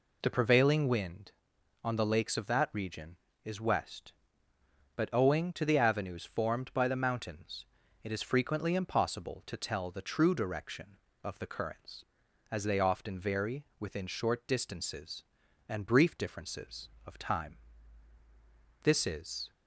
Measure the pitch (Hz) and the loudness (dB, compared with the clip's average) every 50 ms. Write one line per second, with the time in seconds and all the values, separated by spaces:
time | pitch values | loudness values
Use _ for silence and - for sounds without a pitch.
0 | _ _ _ _ - 127 - 123 117 107 123 127 135 143 151 156 147 131 123 107 | _ _ _ _ -4 0 2 2 6 6 8 8 8 6 4 4 2 2 2 0
1 | 95 90 87 98 101 - _ _ _ _ _ _ _ _ _ _ - 117 113 110 | 0 -4 -8 -12 -18 -20 _ _ _ _ _ _ _ _ _ _ -4 -2 0 0
2 | 110 104 110 110 113 - - 131 104 - 120 131 151 - - 107 98 90 - - | 2 2 2 2 2 0 -4 -4 -2 0 2 2 2 0 -2 -4 -4 -4 -6 -10
3 | 78 82 85 _ _ _ _ _ _ 113 107 101 113 113 104 80 - - - - | -12 -14 -16 _ _ _ _ _ _ -10 -8 -2 0 2 2 2 0 -6 -18 -18
4 | _ - _ _ _ _ _ _ _ _ _ _ _ _ _ _ _ _ _ - | _ -20 _ _ _ _ _ _ _ _ _ _ _ _ _ _ _ _ _ -4
5 | 110 - - 120 131 135 147 160 170 180 170 - 156 147 151 139 123 113 104 104 | -4 0 2 4 4 4 4 2 0 -4 -4 -2 0 2 4 4 4 4 2 0
6 | 95 90 87 85 - - _ - 110 113 117 123 127 - - 135 127 127 127 127 | -4 -6 -8 -10 -12 -6 _ -2 0 0 0 -2 -4 -4 -2 0 0 0 0 0
7 | 127 127 127 120 - 92 82 82 - - - - - _ _ _ _ _ _ _ | 0 -2 -2 -2 -6 -10 -12 -14 -16 -16 -16 -16 -16 _ _ _ _ _ _ _
8 | - 107 110 107 - - - 127 123 - 156 151 - 165 175 185 185 - - 127 | -8 -6 -6 -6 -2 2 4 4 4 4 2 0 2 2 2 2 0 2 4 4
9 | 92 - - 101 85 - - 95 - - - - - - 113 98 90 90 90 98 | 4 4 0 -6 -6 -8 -8 -10 -8 -10 -8 -6 -4 -2 -2 -2 -2 -4 -6 -8
10 | - - - - 156 175 180 143 107 92 87 78 - - - - - 98 98 _ | -8 -4 2 4 4 4 4 2 0 -2 -2 -6 -6 -10 -12 -12 -14 -16 -20 _
11 | _ _ _ _ - 101 - - - - - - 92 80 - _ _ - - - | _ _ _ _ -8 -8 -6 -6 -10 -8 -4 -6 -6 -6 -6 _ _ -20 -20 -20
12 | - _ _ _ _ _ _ _ _ _ 110 107 98 104 101 98 95 92 92 - | -20 _ _ _ _ _ _ _ _ _ -4 -2 0 2 2 4 4 4 2 0
13 | - 107 95 92 92 104 98 98 101 110 127 143 - _ _ _ 104 98 - 104 | -4 -8 -8 -4 -2 0 0 0 0 -2 -4 -6 -10 _ _ _ -8 -6 -6 -6
14 | 92 90 - - - 113 120 120 _ - 131 120 - - 101 87 - - - 73 | -6 -6 -6 -2 0 0 0 -2 _ -4 -2 -2 -2 -6 -8 -8 -8 -8 -8 -10
15 | 82 - - - _ _ _ _ _ _ _ _ _ - 110 107 98 - 117 131 | -10 -12 -14 -14 _ _ _ _ _ _ _ _ _ -8 -6 -6 0 2 4 4
16 | 160 170 - - 104 87 - - 82 - - - - - - - - - - - | 4 2 2 -4 -8 -6 -6 -12 -12 -12 -12 -12 -12 -12 -14 -16 -16 -18 -20 -18
17 | - - - - - - 104 85 78 73 - - - - - - - - - - | -18 -18 -16 -12 -4 -4 -4 -4 -4 -10 -14 -20 -20 -20 -20 -20 -20 -20 -20 -20
18 | - - - - - - _ - _ - _ _ _ _ _ _ - 151 151 - | -20 -20 -20 -20 -20 -20 _ -20 _ -20 _ _ _ _ _ _ 0 2 2 2
19 | - 98 80 73 - - - - - - _ _ _ | 0 -4 -4 -6 -8 -10 -12 -12 -12 -14 _ _ _